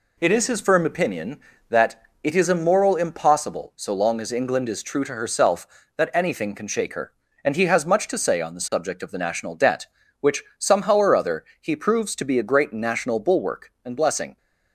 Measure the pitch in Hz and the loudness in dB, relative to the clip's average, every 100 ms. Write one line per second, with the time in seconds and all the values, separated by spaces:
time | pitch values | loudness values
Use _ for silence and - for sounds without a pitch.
0 | _ _ 170 226 226 214 - 185 160 - | _ _ 0 2 0 -2 2 2 2 -2
1 | 151 87 90 151 _ _ _ 113 113 - | -4 -2 -8 -10 _ _ _ 4 4 0
2 | _ _ 147 175 170 175 165 190 196 170 | _ _ -2 0 2 2 4 4 4 2
3 | 170 - 151 147 - 80 69 _ - 95 | -2 0 4 4 0 -10 -12 _ -6 0
4 | 110 117 107 120 127 127 123 98 - 143 | 0 0 -4 -4 -2 -2 -2 -6 -4 -4
5 | 139 117 113 - 113 85 - - _ - | -4 -6 -6 2 2 2 -8 -20 _ -4
6 | 156 170 180 127 104 101 104 - 87 - | 0 0 -2 -4 -6 -6 -6 -4 -4 -6
7 | 67 _ _ _ 143 143 180 180 151 214 | -10 _ _ _ -2 0 2 2 2 -2
8 | - 247 - 87 82 87 - 92 90 90 | 0 -4 -2 -2 -2 -8 -4 -4 -4 -10
9 | 92 92 85 85 90 82 131 82 - _ | -10 -6 -6 -6 -10 2 2 2 -10 _
10 | _ _ 143 139 - _ - 202 196 208 | _ _ -2 -2 -12 _ 2 2 4 2
11 | 196 110 87 80 _ _ - 151 - 226 | 4 2 2 -6 _ _ -6 -2 0 0
12 | 208 - 135 127 107 139 151 110 113 117 | -2 -6 -2 -2 2 2 2 -4 -4 -4
13 | 120 113 104 180 92 - - _ 127 123 | -4 -2 0 0 0 -8 -14 _ -14 -2
14 | 151 - - _ _ _ _ | -2 -2 -8 _ _ _ _